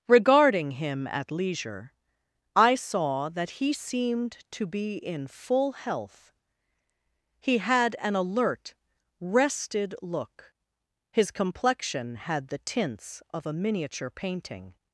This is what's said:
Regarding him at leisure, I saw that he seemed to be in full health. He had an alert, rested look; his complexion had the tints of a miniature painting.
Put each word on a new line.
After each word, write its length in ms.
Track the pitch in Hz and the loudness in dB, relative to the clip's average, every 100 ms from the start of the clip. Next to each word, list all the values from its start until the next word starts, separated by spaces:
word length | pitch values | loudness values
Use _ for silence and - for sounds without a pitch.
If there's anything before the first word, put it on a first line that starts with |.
| - | 8
Regarding 640 | 240 214 285 294 196 147 | 8 10 8 8 4 -2
him 360 | 131 151 135 135 | -4 -4 -2 -4
at 240 | 139 139 | -4 -4
leisure, 600 | 160 190 165 113 98 120 _ _ _ _ _ _ | -4 -2 -4 -8 -10 -14 _ _ _ _ _ _
I 200 | 185 233 | 4 6
saw 540 | 254 - 196 151 135 147 | 4 -2 0 0 0 -2
that 320 | 170 175 - | -4 -6 -2
he 100 | 277 | -2
seemed 680 | 294 - 247 247 233 240 - - | -2 -4 -2 -2 -2 -4 -8 -18
to 140 | - | -6
be 300 | 196 208 214 | -4 -4 -6
in 320 | 202 - 160 135 | -6 -6 -6 -8
full 440 | - - 254 277 | -12 0 2 2
health. 600 | - 240 147 101 - _ _ _ _ _ _ _ _ _ _ _ _ | -4 -6 -6 -6 -16 _ _ _ _ _ _ _ _ _ _ _ _
He 200 | - 240 | 0 0
had 360 | 185 254 240 - | 2 2 2 0
an 160 | 208 | -2
alert, 600 | 196 180 208 226 127 - _ _ _ _ _ | 0 0 0 0 -2 -12 _ _ _ _ _
rested 760 | 180 220 277 - - 208 196 - | 0 2 2 0 -4 -4 -4 -8
look; 520 | 180 165 117 - - _ _ _ _ _ _ | -6 -6 -6 -14 -20 _ _ _ _ _ _
his 180 | - 202 | 0 0
complexion 840 | - 185 - 254 254 - 139 120 | 0 -2 2 0 2 -4 -4 -6
had 340 | 120 - 156 135 | -8 -4 -4 -4
the 80 | 143 | -8
tints 640 | - 254 170 107 - - - | -4 -2 -2 -4 -12 -16 -10
of 140 | 165 156 | -6 -4
a 80 | |
miniature 560 | 156 214 208 147 - 131 | -2 -2 -2 -4 -6 -8
painting. 640 | - 190 180 - 98 92 - _ | -6 -6 -6 -8 -14 -14 -20 _